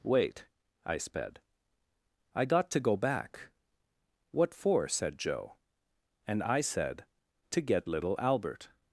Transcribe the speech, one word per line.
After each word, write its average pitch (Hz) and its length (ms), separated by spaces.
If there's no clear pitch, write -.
"Wait," 117 420
I 80 120
sped. - 420
"I 131 120
got 165 260
to 156 80
go 117 180
back." 127 520
"What 165 220
for?" 98 340
said 76 300
Joe. 57 400
And 107 160
I 123 200
said, 78 440
"To 170 100
get 113 280
little 82 320
Albert." 113 500